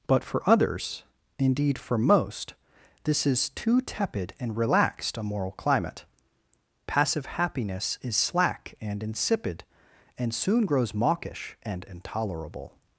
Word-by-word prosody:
But - - +4
for - - -4
others - - +3 0.4
(indeed 135 +1 +2
for 120 - -2
most), 110 - +3 0.5
this 150 -1 +2
is 130 -2 +3
too 240 +2 +2
tepid 105 - -4
and 115 -3 -4
relaxed 115 0 +2
a 110 - -5
moral 100 -2 -4
climate. - - -1 0.8
Passive 145 0 +2
happiness 115 - -2
is 120 -5 -3
slack 180 0 +2
and 105 -1 -5
insipid, 110 - -1 0.5
and 120 -2 -2
soon 205 - +3
grows 130 - +1
mawkish 165 +11 -1
and 100 -5 -6
intolerable. 90 -3 -7
120 Hz, 125 wpm, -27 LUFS, 105-150 Hz, 0.8 s, But